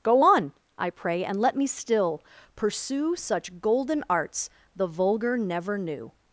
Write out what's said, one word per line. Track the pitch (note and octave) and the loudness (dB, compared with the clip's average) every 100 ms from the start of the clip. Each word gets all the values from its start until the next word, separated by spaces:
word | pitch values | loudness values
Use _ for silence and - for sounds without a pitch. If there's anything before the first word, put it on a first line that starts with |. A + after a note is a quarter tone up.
Go | A3 B3 | 4 6
on! | D#4+ F4+ C#3+ _ _ - | 8 6 2 _ _ -8
I | G#3 | -8
pray, | - F3+ F3 | -4 -2 -2
and | F3+ G3 | -2 0
let | A#3 C4+ | 0 2
me | C#4 | -2
still | - - A3 F3 D3+ _ - - | -4 0 2 2 -2 _ -20 -20
Pursue | - G#3+ - - C4+ D#4 F4 | -4 -4 -4 -6 -2 -2 -4
Such | - F#3 F3+ F3+ | -2 -4 -4 -4
Golden | G#3+ B3 C4+ D4+ - | 0 2 2 -2 0
Arts | F3 D3 - - _ _ | -2 -2 -8 -10 _ _
the | - F#3 | -4 -4
Vulgar | D#3+ F#3 G#3+ A#3+ B3 | 0 0 2 0 -2
never | G3 F3 F3+ G3+ | -2 -4 -4 -4
knew." | E3+ C#3+ A2+ _ _ | -4 -6 -10 _ _